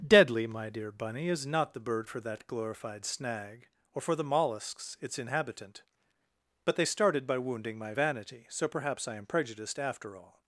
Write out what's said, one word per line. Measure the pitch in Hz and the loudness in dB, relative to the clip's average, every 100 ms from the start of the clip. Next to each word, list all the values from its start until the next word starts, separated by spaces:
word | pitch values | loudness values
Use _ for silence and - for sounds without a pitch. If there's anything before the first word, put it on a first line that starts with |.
"Deadly, | 151 208 143 113 113 | 10 10 10 4 -2
my | 110 110 | -4 -6
dear | 110 107 | -8 -8
Bunny, | 104 113 120 175 | -6 -6 -4 -2
is | 170 | -2
not | 135 160 147 | 0 0 0
the | 127 | -2
bird | 110 113 113 | -2 -2 -2
for | 123 | -8
that | 110 107 - | -6 -8 -6
glorified | 120 110 107 113 104 | -4 -4 -6 -10 -8
snag, | 101 - 131 110 101 117 - _ _ | -8 -4 -4 -4 -8 -14 -20 _ _
or | 139 | -6
for | - | -2
the | 160 | 0
mollusks, | 147 147 147 107 - - - - | 4 4 4 0 -8 -10 -12 -10
its | - - | -8 -8
inhabitant. | 117 147 135 - 98 - _ _ _ _ _ _ _ _ | -2 -2 -2 -8 -14 -18 _ _ _ _ _ _ _ _
But | - | 0
they | 165 | 2
started | 156 - 208 147 131 | 0 6 4 4 0
by | 127 | 0
wounding | 127 120 110 110 | 0 -2 -4 -6
my | 110 | -4
vanity, | 107 151 123 101 120 - | 2 2 0 -8 -16 -12
so | - 156 | -2 -2
perhaps | 156 143 127 - | 0 -4 -4 -6
I | 107 | -8
am | 104 | 0
prejudiced, | 170 127 107 107 - | 0 0 -6 -8 -4
after | 139 - 107 | -4 -4 -10
all. | 95 87 _ | -14 -18 _